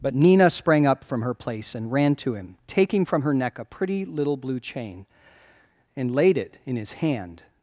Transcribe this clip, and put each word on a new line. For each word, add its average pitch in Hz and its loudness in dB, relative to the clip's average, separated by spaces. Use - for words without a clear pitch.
But 131 -4
Nina 180 8
sprang 151 2
up 135 0
from 123 -4
her 120 -4
place 110 -10
and 113 -6
ran 143 2
to 127 -4
him, 92 -12
taking 190 0
from 156 0
her 143 -2
neck 127 -2
a 117 -12
pretty 190 -6
little 147 -4
blue 131 -6
chain, 101 -12
and 123 -2
laid 165 4
it 101 -6
in 127 -4
his 107 -8
hand. 95 -4